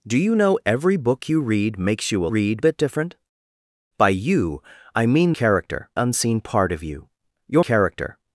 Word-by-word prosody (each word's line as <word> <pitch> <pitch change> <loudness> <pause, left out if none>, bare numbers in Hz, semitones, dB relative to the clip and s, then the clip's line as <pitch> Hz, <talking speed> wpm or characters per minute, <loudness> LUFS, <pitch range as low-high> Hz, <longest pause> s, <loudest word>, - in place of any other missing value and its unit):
Do 120 +3 0
you 215 +10 +2
know 200 -2 +4
every 160 - +2
book 130 0 -2
you 160 0 +2
read 110 -4 -1
makes 100 +4 -2
you 95 -6 -1
a - - -1
read 105 +3 -1
bit 160 +6 +1
different? 155 +3 -3 0.8
By 105 -2 +5
you, 95 - -1 0.3
I 110 +1 +2
mean 165 +8 +4
character 105 - -1
unseen 120 -2 +1
part 95 -4 -1
of 85 -1 -6
you, 75 -3 -11 0.4
your - - +4
character. - - 0
115 Hz, 175 wpm, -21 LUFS, 100-155 Hz, 0.8 s, By